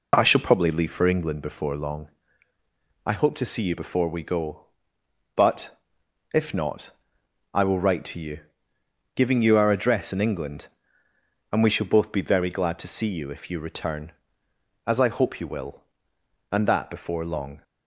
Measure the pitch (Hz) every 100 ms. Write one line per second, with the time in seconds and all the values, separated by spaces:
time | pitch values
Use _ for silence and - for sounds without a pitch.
0 | _ - 113 131 - 104 85 78 82 -
1 | 90 90 80 76 76 - 76 71 73 76
2 | 76 _ _ _ _ _ _ _ _ _
3 | - 104 151 - 120 - 95 82 80 87
4 | 85 85 80 87 78 76 _ _ _ _
5 | _ _ _ - 104 - - _ _ _
6 | _ _ _ 156 151 95 76 - - _
7 | _ _ _ _ _ 104 98 95 95 90
8 | - 87 78 73 _ _ _ _ _ _
9 | _ - 123 127 113 107 104 98 123 107
10 | - 95 110 90 73 73 - _ _ _
11 | _ _ _ _ _ 110 110 - 101 107
12 | 101 98 85 95 90 92 87 85 - -
13 | 110 87 69 73 - 87 80 - - 76
14 | 76 _ _ _ _ _ _ _ - 117
15 | 123 - 131 - 78 73 67 - _ _
16 | _ _ _ _ _ 101 107 95 - 82
17 | - 85 85 78 71 76 _ _